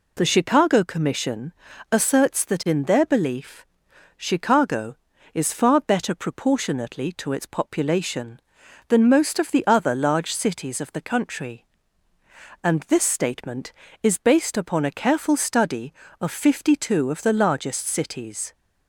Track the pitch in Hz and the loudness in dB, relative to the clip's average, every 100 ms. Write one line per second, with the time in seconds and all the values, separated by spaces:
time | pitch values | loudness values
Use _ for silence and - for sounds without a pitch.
0 | _ - 180 - - 254 330 262 180 165 | _ -2 2 2 2 2 4 2 2 -2
1 | 151 - - 110 139 _ - - - 220 | -2 -2 -6 -6 -10 _ -20 -20 -2 0
2 | - 269 277 - - 185 175 151 139 220 | 2 2 2 0 -4 -2 0 0 2 2
3 | 320 262 147 123 - - _ _ _ _ | 4 0 0 -4 -10 -20 _ _ _ _
4 | _ _ - 175 - 277 277 113 110 - | _ _ -4 -4 2 2 4 -2 -6 -14
5 | _ _ _ 160 151 - 240 294 - 190 | _ _ _ -4 -4 0 2 2 2 0
6 | - 175 - - 262 269 - 135 117 - | 0 -6 -6 -2 0 0 -2 -4 -4 -6
7 | 139 - 147 135 - - - - 143 180 | -8 -6 -6 -6 -6 -6 -4 -4 -2 -2
8 | 175 127 120 117 _ _ - - _ 233 | -2 -8 -10 -16 _ _ -20 -20 _ 4
9 | 226 269 302 - 320 285 - 220 143 127 | 6 6 4 -2 0 0 4 2 2 0
10 | 147 160 170 - 220 - 135 123 - 151 | 0 0 -2 -4 -4 -4 -8 -8 -8 -10
11 | - 240 - - 127 113 _ _ _ _ | -4 -4 -4 -10 -10 -12 _ _ _ _
12 | _ _ _ - - - 175 160 - 339 | _ _ _ -20 -20 -4 0 0 2 0
13 | - - 127 123 - 120 - _ - - | 0 -2 -4 -4 -10 -10 -12 _ -20 -2
14 | 220 180 226 320 - 214 180 165 143 - | 0 2 4 4 2 -6 -2 -2 -2 -2
15 | 226 302 - 294 - 240 202 117 131 _ | 0 0 0 0 0 0 0 -2 -10 _
16 | - _ 170 - - - - 294 - 185 | -20 _ -8 0 0 2 0 0 2 0
17 | 131 151 226 220 202 139 139 - - - | 0 0 0 2 2 2 -4 -6 -6 -4
18 | 156 - 113 107 - _ _ _ | -6 -8 -12 -10 -12 _ _ _